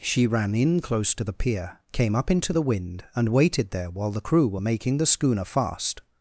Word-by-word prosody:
She 125 - +3
ran 110 -3 0
in 160 +9 +3
close 105 - 0
to - - -5
the 110 -4 -7
pier, 105 -9 -4
came 115 -4 0
up 130 +8 0
into 180 0 +1
the 165 -5 0
wind, 90 -6 -3
and 120 -2 0
waited 135 - +3
there 90 -1 -6
while 100 +3 -4
the 105 +1 -7
crew 165 -3 +4
were 100 -3 -5
making 115 +6 -1
the 160 - +2
schooner 125 -12 +4
fast. 90 - -2
115 Hz, 220 wpm, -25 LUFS, 100-135 Hz, -, crew